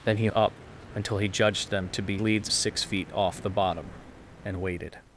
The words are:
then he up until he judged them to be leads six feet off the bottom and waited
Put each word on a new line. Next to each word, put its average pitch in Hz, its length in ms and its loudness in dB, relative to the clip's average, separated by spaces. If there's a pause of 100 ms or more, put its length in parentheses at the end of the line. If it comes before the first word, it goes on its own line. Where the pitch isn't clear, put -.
then 107 140 4
he 110 160 4
up 110 180 6 (440)
until 104 220 0
he 104 100 2
judged 107 420 2
them 92 220 0
to - 100 -4
be 98 180 -2
leads 107 300 2
six - 340 0
feet 95 320 -2
off 95 280 0
the 104 80 0
bottom 90 340 2 (600)
and 95 160 -4
waited 90 360 -4 (200)